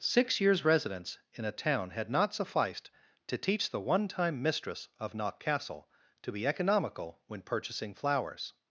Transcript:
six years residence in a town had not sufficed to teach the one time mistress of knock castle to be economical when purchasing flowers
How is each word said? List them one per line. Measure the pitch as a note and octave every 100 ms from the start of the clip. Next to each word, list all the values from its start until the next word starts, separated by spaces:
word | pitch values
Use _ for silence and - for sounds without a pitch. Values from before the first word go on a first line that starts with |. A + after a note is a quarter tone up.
six | - A#3+ B3 -
years | G3 G3
residence | D#3 D#3+ G#2 F#2 F2 - _
in | -
a | A2
town | - D#3 B2+ F#2
had | F#2 G#2+
not | C#3 G3+
sufficed | - F#3 D#3+ G#2+ F2 - _ _ _ -
to | A#2+
teach | - G#3 -
the | G#2
one | G2+ F#3 G3+
time | - E3+ C#3
mistress | C#3+ D3+ - F2 - _
of | A2
knock | A2 G#2 -
castle | - D3 - D2+ - _ _ _
to | -
be | G#2 A#2+
economical | D3+ F3 G#3 A#2+ - E2 - _
when | G#2
purchasing | - A2+ - - G#2+
flowers | G2 C#3+ C#3+ F2 - - _ _